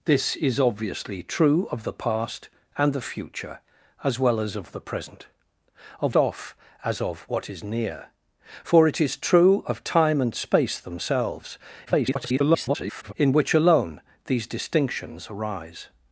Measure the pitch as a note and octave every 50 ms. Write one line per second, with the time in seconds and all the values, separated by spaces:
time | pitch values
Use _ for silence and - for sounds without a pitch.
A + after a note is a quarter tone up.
0 | _ - D3 C3+ - - - - D#3 C3+ A#2 C3+ C3+ B2 G#2+ G#2+ A2 G2 - -
1 | - - G2+ F2+ - - - - E3 D3 D3 E3+ G#3 - - A#2 G#2+ - - -
2 | - B2 A2 A2 A2+ - - - - - _ _ _ _ _ - C#3+ D3 C3+ C3+
3 | - - - A2+ E2+ D2+ - - - D#2 C#2+ - _ _ _ _ _ _ _ _
4 | - C#3 B2 A#2+ C3 B2 A#2 A2 G#2+ G#2+ F#2+ G#2 F2 - - G2+ _ - - F#2
5 | - - - - - - _ _ _ _ _ _ _ _ _ _ - - - -
6 | - C3+ A#2 E3 C#3 A#2+ - - - - - _ - - _ _ - A#2 A2 -
7 | A2+ F#2 E2+ E2 - _ A#2+ A2 - - G2 E2 F2+ G2+ A2 A#2 A#2 F#2 D#2+ C#2+
8 | - - _ _ _ _ _ _ _ - - - - - - E3 D#3+ D#3+ D3+ -
9 | D#3 C3 - - - - - E3+ F3 F#3+ G3 G#3 - - A#2 - _ - - E3+
10 | D#3+ D#3 D#3 C#3+ C3 A#2 - - - - - E3+ C3+ - - - - F2+ F2 E2
11 | - - C#3+ C3 A#2+ G2+ D#2+ D#2+ - - - - - - - - - - F3+ D#3
12 | A#2+ - C#3 B2 - - B2+ B2+ - D3+ E3 - - - A#2 G2+ - G#2+ - -
13 | - - - - D3+ C#3 C3 D3+ C#3 - - D#3 D#3+ F3 E3 C#3 G2+ E2+ D#2 -
14 | _ _ _ _ _ - C3 A#2+ G#2+ - - A2+ - - - D#3+ C#3+ B2 - -
15 | - - A#2+ - - - G#2+ G2+ G#2+ G#2+ G2+ F2 D#2+ E2 F2 - - - _ _
16 | _ _